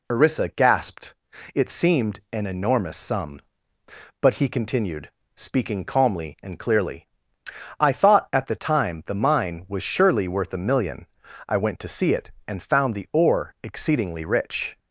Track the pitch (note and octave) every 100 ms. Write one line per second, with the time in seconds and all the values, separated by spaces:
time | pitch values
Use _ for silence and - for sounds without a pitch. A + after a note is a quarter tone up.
0 | _ A#2 D3+ - F2+ - B2+ F#2+ - -
1 | - _ _ - - - B2 - E3+ D#3+
2 | A2 G2 _ A2 G2+ F#2 G2+ B2+ E2+ -
3 | - G#2+ D#2 C#2+ _ _ _ _ - -
4 | - _ C3+ - C#3 B2+ G#2+ B2 G2+ D2+
5 | - _ _ - - C3+ - G2+ E2+ C3
6 | C3 F2+ D#2+ - G2 F2 - A2 E2+ C#2
7 | _ _ _ _ - - - - D3 C3
8 | G3 G#3 - C3+ - G#2+ - D#3 G#2 E2
9 | - G2 C3 D3 F#2 E2+ F#2 G2 - -
10 | F#3+ B2 F#2 F#2 F#2 F2+ G2 C3+ F2+ C2
11 | - _ - - - G#2 G#2+ - A2 -
12 | F3+ - - - - G2 - C#3 C3+ G2+
13 | - D#3 E3 G2 D2 _ G#2 - - C#3+
14 | F#2+ E2 D#2+ A2+ - - - - _